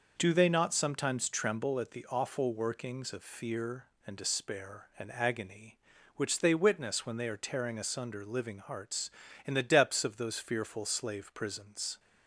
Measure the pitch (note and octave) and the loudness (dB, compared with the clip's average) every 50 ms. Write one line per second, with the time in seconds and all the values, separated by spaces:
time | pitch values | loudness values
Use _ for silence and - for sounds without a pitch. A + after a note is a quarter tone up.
0 | _ _ _ - - E3+ E3 F3 F3+ F3 E3+ E3 E3+ F3 - - - D3 C#3+ - | _ _ _ 4 4 6 8 8 8 8 8 4 2 2 2 0 0 0 0 0
1 | D3 C3+ B2+ B2 - - - - - A2 A2 A2+ B2 C#3 C3+ B2+ A2+ - - B2 | 0 0 0 0 -2 -2 -4 0 0 0 0 0 0 0 0 0 -2 -4 -8 -14
2 | - - C3 B2 C3+ - - - C3+ B2 A2+ G#2+ A2+ A2+ A#2 - - B2+ B2 C3 | -8 -2 0 0 0 0 0 0 0 0 0 0 -2 -2 -2 -4 -8 -8 -8 -8
3 | C3 - - F#2+ - - - - B2 A#2 A2+ A#2 A2+ A#2 B2 C3 - _ _ _ | -8 -10 -10 -10 -12 -14 -10 -8 -4 -4 -2 -2 -4 -4 -6 -10 -14 _ _ _
4 | _ - G2 F#2+ F#2+ - - - - - G#2+ G2 F#2+ F#2+ G2+ G2+ - - _ - | _ -12 -12 -4 -2 -2 -2 -2 -4 -6 -8 -8 -8 -12 -14 -16 -18 -20 _ -12
5 | - G#2 - A#2+ A#2+ B2 A#2+ A#2 G2+ F#2 G2+ G#2+ A2 A2 - _ _ - - - | -12 -10 -4 0 0 0 0 -2 -8 -10 -12 -18 -20 -20 -20 _ _ -20 -20 -20
6 | - - _ - C#3+ - - - - E3+ E3 D#3+ F3+ G#3+ G3 E3 C#3 G#2+ - - | -20 -20 _ -2 0 0 0 2 4 4 4 6 6 4 4 4 -4 -4 -4 -4
7 | - B2+ A2+ A#2 A#2+ A#2 G#2+ G2+ - - - C3 B2 A#2+ A2+ A2 G2+ - - C3+ | -4 -4 -4 -4 -2 -4 -4 -6 -6 -4 -2 -2 -2 -2 -4 -4 -4 -4 -4 -4
8 | B2 A#2+ G#2+ G2+ G2+ G#2 A#2 B2+ A#2 A#2 G2+ G2 - - C#3 G2 G2+ _ - - | -6 -6 -8 -8 -8 -2 -2 -2 -2 -2 -8 -10 -10 -10 -8 -10 -8 _ -6 -6
9 | - - - - - - - - - - C#3 C3+ B2 A#2+ D#3 D3 C3 - - - | -6 -6 -10 -16 -20 -20 -20 -12 -6 0 0 0 4 8 10 10 10 8 4 -2
10 | - B2 - - A#2+ A2+ - - - - A#2 A2 G#2+ - - A2+ G#2 - - - | -2 -2 -2 -2 -4 -4 -4 -6 -4 -2 -2 -2 -2 -2 -6 -6 -4 -2 -2 -2
11 | - A2+ G#2 G2+ G2 - _ - A2+ G#2 F#2+ G#2 G2+ G2+ G#2 - - - - - | -2 -4 -6 -6 -8 -12 _ -6 -6 -4 -4 -8 -12 -14 -8 -6 -6 -6 -6 -10
12 | _ _ _ _ _ | _ _ _ _ _